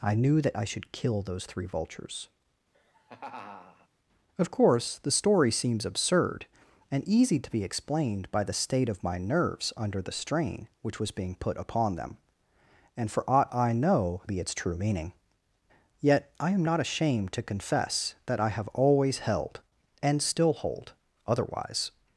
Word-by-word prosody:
I 105 -1 +1
knew 140 +7 +5
that 135 - -1
I 105 - -2
should 100 - -7
kill 105 -4 -2
those 90 -1 -7
three 90 -1 -8
vultures. 80 -3 -8 2.1
Of - - +1
course 120 0 +4
the 145 - -2
story 170 - +5
seems 115 -1 0
absurd, - - +2 0.4
and 140 0 -1
easy 220 - +5
to - - -13
be 110 -4 -2
explained 110 - -3
by 105 0 0
the 100 - -5
state 130 -2 +1
of 105 -5 -5
my 90 0 -3
nerves 155 - 0
under 105 -4 -4
the - - -9
strain - - -3
which - - -7
was 105 -1 -2
being 95 -3 -7
put - - -4
upon 110 -6 -1
them, - - -10 0.8
and 115 -3 -3
for - - -2
aught 135 0 +5
I 120 -1 +2
know 115 - +2
be 95 -3 -4
its - - -3
true 90 -2 -3
meaning. 95 -3 -3 0.9
Yet 145 -1 +4
I 175 - +1
am 190 -3 +2
not 165 +1 +2
ashamed 125 - 0
to 120 - -3
confess 100 -3 -1
that 125 -3 -1
I 110 - +3
have 110 0 -5
always 135 +1 +4
held, - - -3 0.4
and 145 +1 +3
still 160 +2 +4
hold, - - -7 0.3
otherwise. - - -1
115 Hz, 160 wpm, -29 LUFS, 100-140 Hz, 2.1 s, knew